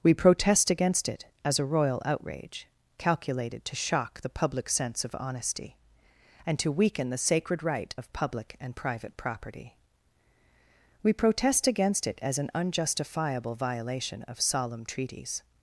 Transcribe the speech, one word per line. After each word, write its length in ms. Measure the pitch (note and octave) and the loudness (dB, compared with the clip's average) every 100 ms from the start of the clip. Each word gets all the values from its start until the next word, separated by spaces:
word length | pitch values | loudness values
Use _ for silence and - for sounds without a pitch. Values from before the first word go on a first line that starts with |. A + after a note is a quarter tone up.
We 100 | E3+ | 6
protest 560 | D#3 F#3 F3+ G3+ G#3 - | 8 8 8 6 4 4
against 360 | F3 F3+ F#3 - | 2 2 2 -2
it 180 | A2+ - _ | -6 -14 _
as 140 | D3 C#3+ | -2 0
a 60 | |
royal 360 | C#3 D#3 C#3+ B2 | 2 4 4 2
outrage, 640 | - D3 - C#2+ - - - _ _ - | -2 -2 -4 -12 -12 -16 -16 _ _ -2
calculated 640 | F3 E3 - B2+ A#2 A#2 | 0 0 0 -4 -4 -8
to 100 | - | -8
shock 460 | - - D#3 A#2 - | -6 0 0 -2 -8
the 80 | B2+ | -10
public 380 | - D#3 C3 - | -2 0 0 -2
sense 380 | - B2 A2 | -2 0 -4
of 100 | A#2+ - | -6 -6
honesty, 580 | C3 B2+ - - - _ _ _ _ _ _ - | -6 -4 -4 -6 -10 _ _ _ _ _ _ -10
and 120 | - D3+ | -2 0
to 140 | D#3+ | 0
weaken 380 | C#3+ G#3+ - B2+ | 4 2 2 -4
the 100 | B2+ | -2
sacred 420 | - D#3+ - F3 | 2 2 2 -2
right 320 | D#3+ C3+ F2+ - | -2 -4 -6 -10
of 160 | - | -12
public 420 | - C#3+ A#2+ A2 - | -4 -4 -4 -10 -12
and 160 | C3 A#2+ | -12 -6
private 400 | C3+ A#2 - - | -4 -4 -8 -8
property. 600 | B2+ A2 - - A#2 _ _ _ _ _ _ _ _ _ _ _ _ _ | -6 -6 -10 -14 -18 _ _ _ _ _ _ _ _ _ _ _ _ _
We 100 | G#3+ | 2
protest 540 | G#3 A3+ G#3+ C4 C4+ - | 4 4 4 2 4 2
against 400 | G#3 F#3+ G3+ A2+ | 4 2 2 -2
it 120 | - | -4
as 160 | C3+ C3+ | -2 -2
an 120 | C#3+ | -2
unjustifiable 1000 | E3 F3+ E3+ D#3 - C#3+ E3 D#3 B2+ A#2 | -2 -2 0 -2 -2 -4 -2 -2 -2 -4
violation 680 | A#2 B2+ A#2+ A#2 C3 - C3+ | -4 -4 -4 -4 -4 -6 -10
of 180 | - A#2+ | -12 -2
solemn 440 | - C#3 B2 A#2 | 0 0 -2 -6
treaties. 580 | A2+ - C3 - B2+ - _ _ | -8 -6 -6 -8 -8 -10 _ _